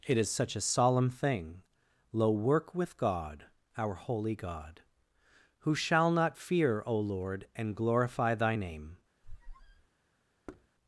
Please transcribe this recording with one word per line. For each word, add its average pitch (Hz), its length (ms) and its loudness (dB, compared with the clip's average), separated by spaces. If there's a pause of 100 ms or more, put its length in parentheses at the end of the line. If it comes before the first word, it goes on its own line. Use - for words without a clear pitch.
It 131 100 2
is 110 140 0
such - 240 -4
a 104 60 -2
solemn 127 480 4
thing 92 520 -4 (500)
lo 110 200 4
work 127 420 2
with 175 240 -4
God, 80 480 -2 (320)
our 107 160 -2
holy 110 400 -4
God. 82 480 -10 (800)
Who 156 160 0
shall 165 340 2
not 165 300 0
fear, 143 480 2
O 113 120 2
Lord, 98 460 -4 (100)
and 107 200 -4
glorify 117 580 0
Thy 110 220 2
Name 82 460 -8 (1900)